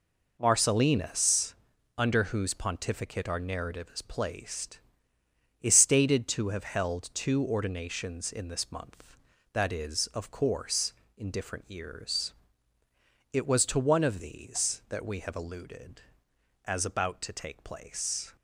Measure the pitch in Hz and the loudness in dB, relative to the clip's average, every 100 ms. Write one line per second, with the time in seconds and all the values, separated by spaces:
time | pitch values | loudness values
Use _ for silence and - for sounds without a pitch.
0 | _ _ _ _ 117 113 - 107 143 123 | _ _ _ _ 4 6 4 4 4 4
1 | 82 - - - - - _ _ _ - | 0 0 2 2 -2 -12 _ _ _ -2
2 | 117 113 101 110 95 - 98 90 - 110 | 2 4 2 0 -2 -2 -4 -2 -4 -4
3 | - - 92 87 90 92 85 87 85 - | -4 -6 -2 -4 -2 -2 -4 -6 -10 -12
4 | - - 95 90 - - - - _ _ | -8 -4 -4 -4 -10 -10 -10 -14 _ _
5 | _ _ _ _ _ _ 120 - - 139 | _ _ _ _ _ _ 6 8 10 8
6 | 139 139 117 - 101 101 - 104 90 87 | 6 4 2 -2 -2 -2 -2 -2 0 -2
7 | - - - 135 135 110 101 87 85 - | -6 -4 0 2 2 0 0 -4 -6 -6
8 | 92 85 - - 87 85 - 82 - - | -6 -6 -8 -8 -6 -6 -6 -8 -12 -18
9 | - - _ _ _ 110 95 87 76 78 | -20 -20 _ _ _ 0 0 -2 -4 -4
10 | - 113 - - 139 82 - - - - | -4 -6 -10 0 0 0 -2 -2 -2 -6
11 | _ _ 101 95 - 87 - 92 80 - | _ _ -6 -6 -6 -12 -10 -12 -10 -12
12 | - - - - _ _ _ _ _ _ | -4 -4 -4 -10 _ _ _ _ _ _
13 | _ _ _ 135 139 127 - 139 131 160 | _ _ _ -2 2 4 4 2 4 4
14 | 151 98 82 - - - - - _ 101 | 4 0 -8 -14 -8 -2 -2 -2 _ -8
15 | 107 95 - 92 85 90 90 - - - | -4 -6 -4 -6 -8 -10 -12 -14 -16 -20
16 | - _ _ _ _ _ - 92 92 - | -20 _ _ _ _ _ -6 -2 -2 0
17 | 92 - - - 78 - - - - - | -2 -2 -10 -8 -12 -12 -14 -14 -12 -8
18 | - - - - | -4 -6 -8 -16